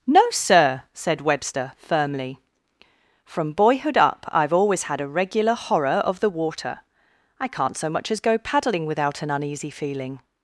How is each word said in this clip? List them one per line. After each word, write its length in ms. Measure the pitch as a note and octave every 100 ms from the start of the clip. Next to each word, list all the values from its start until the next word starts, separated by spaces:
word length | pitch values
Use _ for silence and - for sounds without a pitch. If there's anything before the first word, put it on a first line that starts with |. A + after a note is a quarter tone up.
| -
"No, 240 | E4+ A#4+
sir," 500 | - - F3+ C#3 C3 -
said 260 | - - D3+
Webster 540 | D3 C#3+ - C#3 C3 -
firmly. 640 | - D#3+ D3 C#3 C3 C3+ _ _ _ _ _ _ _ _ _
"From 260 | - D#3
boyhood 460 | D3+ G#3+ C4 D4 B3+
up 280 | D3 - -
I've 220 | E3 D3
always 300 | F3 G#3 F#3
had 180 | - C#3+
a 60 | C#3
regular 460 | D#3 F#3+ G#3+ A3
horror 460 | A#3 - G3 C3+ F3+
of 220 | - F3+
the 80 | G#3+
water. 500 | E3 D#3+ - C3 - _ _ _ _ _ _
I 100 | C3
can't 280 | - C3 -
so 140 | D#3
much 200 | D#3+ -
as 120 | A3
go 160 | A#3 A3+
paddling 480 | - C#4+ C4+ F#3 D#3
without 360 | D3+ C#3+ -
an 80 | D3+
uneasy 400 | C#3+ D3 D3 D3
feeling." 520 | - C#3+ C#3 C3 C3+ _ _